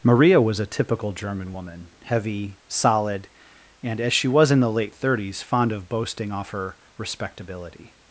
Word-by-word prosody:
Maria 130 +10 +8
was 110 -2 +1
a 110 - -1
typical 105 +1 -3
German 95 -1 -8
woman, 85 -2 -13 0.2
heavy, 105 -4 -4
solid, 105 -3 +1 0.6
and, 115 -2 -5
as 120 +1 0
she - - +4
was 150 +3 +6
in 135 -2 +6
the 115 -2 +2
late 110 -1 -3
thirties, 105 -8 -2
fond 120 -2 +1
of 100 -4 -8
boasting 115 -2 -4
off 100 0 -7
her 95 -2 -7 0.2
respectability. 90 -3 -10
105 Hz, 165 wpm, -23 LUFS, 100-120 Hz, 0.6 s, Maria